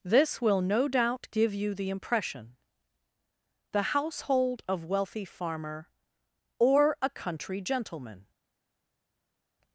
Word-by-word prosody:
This 255 - +4
will 205 -5 +4
no 210 +9 +2
doubt 250 -2 +1
give 220 -1 +2
you 205 0 -2
the 195 0 -4
impression 185 - -3 1.2
the 205 -1 +1
household 265 -2 0
of 185 -3 -2
wealthy 195 +3 -2
farmer 160 -3 -7 0.7
or 285 +4 +6
a 265 - +3
country 180 - -6
gentleman. 160 - -5
200 Hz, 105 wpm, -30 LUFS, 175-250 Hz, 1.2 s, or